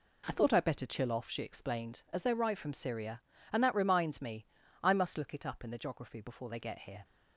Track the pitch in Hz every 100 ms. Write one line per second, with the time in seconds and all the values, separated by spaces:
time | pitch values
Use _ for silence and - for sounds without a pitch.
0 | _ _ - - 311 202 160 147 131 -
1 | 123 117 - - 107 - - 117 117 117
2 | _ 185 247 233 226 202 147 143 135 113
3 | 107 117 _ _ - 220 254 202 196 180
4 | 165 - 123 110 - _ _ _ 180 196
5 | 175 - 143 143 147 - 117 117 147 -
6 | 120 117 107 - 120 117 117 - - 98
7 | - _ _